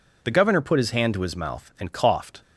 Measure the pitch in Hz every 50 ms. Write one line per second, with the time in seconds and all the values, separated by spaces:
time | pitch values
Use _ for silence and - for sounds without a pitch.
0 | _ _ _ _ _ 120 117 175 202 220 202 165 135 - 170 139 120 104 117 120
1 | 117 117 104 95 92 87 78 87 82 73 60 - - - _ _ 107 85 - -
2 | - 120 95 - - - - - _ _ _